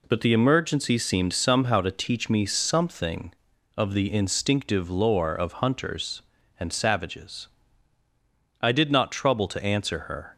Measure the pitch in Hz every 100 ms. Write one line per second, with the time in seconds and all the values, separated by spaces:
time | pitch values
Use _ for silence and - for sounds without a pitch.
0 | _ 113 120 113 123 160 165 147 - 120
1 | - 92 90 - - 127 127 107 92 -
2 | - 120 - 110 101 - - 160 170 -
3 | 85 87 87 _ _ _ _ - 104 101
4 | 98 104 98 - - 139 - 98 87 92
5 | 113 98 80 85 87 - 127 131 - -
6 | - - _ _ _ _ 87 - 110 101
7 | 85 - 76 - - _ _ _ _ _
8 | _ _ _ _ _ _ 117 127 151 139
9 | 113 - 139 117 95 - 101 101 - 80
10 | - 71 -